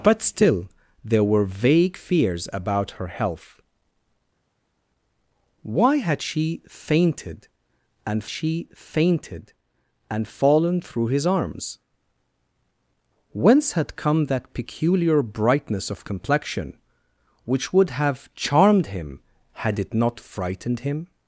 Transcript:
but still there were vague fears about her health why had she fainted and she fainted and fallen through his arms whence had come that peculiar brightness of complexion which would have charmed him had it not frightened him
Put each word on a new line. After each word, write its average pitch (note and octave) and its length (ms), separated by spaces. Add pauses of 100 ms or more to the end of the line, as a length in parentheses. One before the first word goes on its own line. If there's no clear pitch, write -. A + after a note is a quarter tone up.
but A3 180
still G2 480 (340)
there A2 200
were G#2 220
vague C#3 520
fears G2 560
about G2+ 380
her F#2 160
health - 540 (2000)
why G#3+ 340
had E3+ 260
she D#3+ 440
fainted - 840 (580)
and G#2+ 240
she D#3+ 440
fainted - 800 (580)
and G#2+ 180
fallen E3 540
through A#2 260
his C#3+ 180
arms E3 520 (1500)
whence G#3+ 400
had - 240
come D3+ 300
that C3 280
peculiar D#3+ 680
brightness A2 680
of - 140
complexion G2 760 (680)
which C3 280
would F#3+ 180
have C3+ 440
charmed F3+ 520
him D#2 320 (340)
had G#2 260
it G2 140
not A#2 260
frightened G2 600
him D3+ 280 (200)